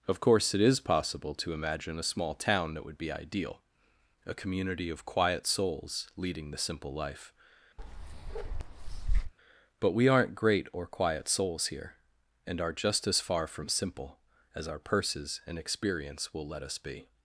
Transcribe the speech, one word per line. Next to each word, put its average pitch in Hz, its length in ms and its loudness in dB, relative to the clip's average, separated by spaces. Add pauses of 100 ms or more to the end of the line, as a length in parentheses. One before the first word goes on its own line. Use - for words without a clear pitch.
Of 95 120 0
course 110 340 6
it 98 80 4
is 131 180 8
possible 76 560 0
to - 180 -4
imagine 78 460 -4
a 82 120 -2
small 80 220 -2
town 87 400 0
that 78 120 -8
would 78 120 -12
be 80 140 -4
ideal 78 500 -4 (640)
a - 120 -8
community 92 540 -4
of 78 160 -8
quiet 90 420 2
souls - 680 -2
leading 82 360 -4
the 73 60 -8
simple 78 360 -6
life. 71 400 -6 (2500)
But 95 140 4
we 120 160 6
aren't 131 260 6
great 107 380 4
or 87 120 -4
quiet 82 440 0
souls 90 400 0
here, - 260 -10 (500)
and 85 160 -4
are 82 120 0
just - 340 0
as - 140 2
far 82 260 0
from 78 220 -8
simple 69 500 -4 (340)
as 80 140 -8
our 78 140 -8
purses - 680 -2
and 82 140 -8
experience 78 720 -4
will 76 140 -6
let 76 160 -8
us 73 120 -8
be. - 300 -10 (180)